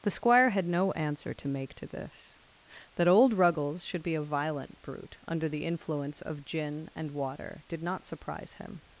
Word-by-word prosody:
The 205 - +2
Squire 245 +5 +7
had 195 -6 0
no 180 +2 +2
answer 150 -2 -3
to - - -7
make 135 -1 -4
to - - -10
this. - - -9 0.6
That 175 - +3
old 225 +8 +8
Ruggles 170 -4 +3
should 180 -3 -3
be 165 0 -1
a 155 - -1
violent 150 -1 -3
brute - - -11
under 165 -1 -1
the 150 -1 -4
influence 150 -3 -3
of 145 -3 -7
gin 155 0 -4
and 155 -2 -5
water 140 +2 -6
did 165 -1 -6
not 180 +2 -3
surprise - - -7
him. - - -13
160 Hz, 185 wpm, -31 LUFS, 145-175 Hz, 0.6 s, old